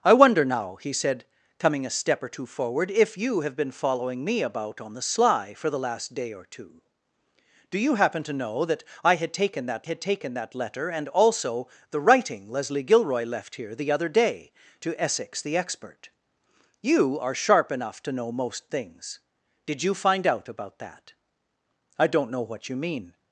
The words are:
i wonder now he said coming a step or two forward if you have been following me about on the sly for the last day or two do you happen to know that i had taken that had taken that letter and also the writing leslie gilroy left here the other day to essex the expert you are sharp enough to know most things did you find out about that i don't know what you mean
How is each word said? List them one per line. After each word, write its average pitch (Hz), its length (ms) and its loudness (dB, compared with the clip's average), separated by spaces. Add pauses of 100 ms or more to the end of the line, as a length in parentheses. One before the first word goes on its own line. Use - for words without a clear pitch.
i 185 100 8
wonder 247 300 8
now 110 340 -2
he 143 160 -8
said 139 320 -2 (340)
coming 147 260 2
a 123 60 -8
step - 320 -2
or 123 60 -10
two 127 180 -10
forward 139 420 -4
if 202 280 2
you 214 240 -2
have 143 140 -6
been 139 160 -2
following 127 540 -4
me 220 160 -2
about 107 400 -6
on 107 140 -14
the 127 60 -10
sly 131 520 0
for - 160 -4
the 143 100 -4
last 120 360 -8
day 120 180 -6
or 92 120 -16
two - 360 -18 (880)
do 185 80 -4
you 247 180 2
happen 170 280 2
to 147 100 -8
know 131 320 -2
that 160 180 -4 (200)
i 180 120 6
had 165 160 -6
taken 180 360 -4
that 117 200 -6
had 160 160 -8
taken 180 360 -4
that 117 200 -8
letter 127 360 -6
and 151 180 -6
also 156 600 2 (220)
the 147 120 -2
writing 143 480 4
leslie 139 320 -4
gilroy 139 420 4
left 117 320 -8
here 110 180 -10
the 143 160 -4
other 156 200 0
day 151 420 0 (300)
to 160 200 -4
essex - 380 -4
the 151 160 -4
expert - 540 -8 (720)
you 190 360 4
are 131 160 -4
sharp 180 380 4
enough 123 320 -8
to 143 80 -4
know 120 180 -4
most 120 380 -6
things - 520 -8 (460)
did 139 160 -6
you 190 120 0
find 190 320 0
out 120 240 0
about 101 300 -14
that - 340 -16 (840)
i 156 100 4
don't 139 220 2
know 127 120 -4
what 107 260 -8
you 127 80 -6
mean 131 380 -6 (180)